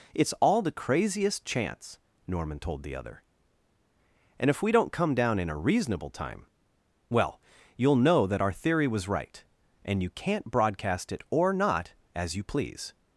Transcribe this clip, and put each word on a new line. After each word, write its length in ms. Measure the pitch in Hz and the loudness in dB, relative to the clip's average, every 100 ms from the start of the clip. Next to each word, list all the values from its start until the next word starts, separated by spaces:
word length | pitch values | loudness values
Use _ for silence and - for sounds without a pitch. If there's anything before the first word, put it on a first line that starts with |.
| - | -8
"It's 200 | - 151 | 0 0
all 280 | - 139 214 | 4 4 4
the 100 | 185 | 0
craziest 720 | - - 143 214 196 202 - | -4 0 2 2 0 -2 -2
chance," 540 | - 131 85 - - - _ _ - | -4 -4 -4 -6 -18 -20 _ _ -6
Norman 320 | 90 78 73 | -4 -4 -6
told 240 | - 73 | -6 -6
the 120 | 71 | -6
other. 280 | 65 58 - _ _ _ _ _ _ _ _ _ _ _ _ | -10 -10 -16 _ _ _ _ _ _ _ _ _ _ _ _
"And 100 | 135 | 0
if 120 | 143 | 2
we 80 | 214 | 2
don't 200 | 226 - | 2 2
come 240 | - 165 | 0 0
down 240 | 123 120 104 | 2 2 2
in 100 | 85 | -2
a 80 | 76 | -2
reasonable 520 | 95 233 151 92 73 | 0 0 0 -4 -6
time 380 | - 64 50 - _ _ _ _ _ _ | -10 -10 -10 -20 _ _ _ _ _ _
well, 300 | 117 98 - _ - _ | 0 0 -4 _ -20 _
you'll 220 | - 131 135 | 0 4 6
know 280 | 139 170 | 6 6
that 160 | 98 98 | 4 2
our 120 | 98 | 0
theory 340 | 95 160 165 143 | 0 0 0 0
was 220 | 110 92 | -2 -2
right, 340 | 90 58 - _ _ _ _ | -4 -4 -16 _ _ _ _
and 200 | - 98 | -4 -2
you 60 | 90 | -2
can't 340 | - - 208 | -4 -4 -4
broadcast 680 | - 123 110 101 101 90 - | -2 2 2 0 -4 -4 -4
it 80 | 101 - | -10 -2
or 240 | 139 185 | 2 2
not 400 | 190 196 85 - _ _ | 2 0 0 -4 _ _
as 220 | 87 87 90 | -6 -4 -4
you 80 | |
please." 500 | - 143 82 - - _ _ | -4 -4 -4 -8 -16 _ _